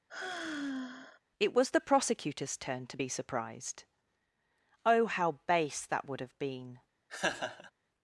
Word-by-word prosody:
It 415 -2 +4
was 250 0 +5
the 325 - +5
prosecutor's 230 - +2
turn 130 -1 -6
to - - -12
be 135 -2 -2
surprised. 115 -3 -5 1.0
"Oh, 230 0 +7
how 170 -7 +1
base 165 -6 +2
that - - -1
would 135 -2 -7
have 130 0 -10
been! 125 -3 -7
145 Hz, 110 wpm, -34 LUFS, -, 1.0 s, Oh